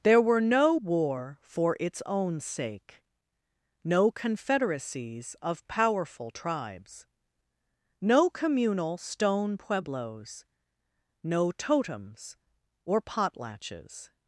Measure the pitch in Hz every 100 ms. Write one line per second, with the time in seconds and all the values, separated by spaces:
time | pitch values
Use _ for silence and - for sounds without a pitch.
0 | 214 233 226 226 226 254 302 330 190 170
1 | 151 131 127 139 _ - 165 - 170 -
2 | - 196 185 160 - - 120 104 - -
3 | _ _ _ _ _ _ _ _ 165 175
4 | 214 - 233 220 - 269 240 143 - 139
5 | 117 113 120 - 165 165 - 214 226 202
6 | 170 - 117 - 170 160 113 92 98 -
7 | _ _ _ _ _ _ _ _ _ _
8 | 196 254 349 - 320 269 233 196 160 175
9 | - - 208 196 208 202 - 196 151 135
10 | 117 110 107 - _ _ _ _ _ _
11 | _ _ 160 170 175 - - 294 240 113
12 | 101 107 - - _ _ _ _ - 208
13 | - - 190 - 117 104 - 85 - -
14 | - _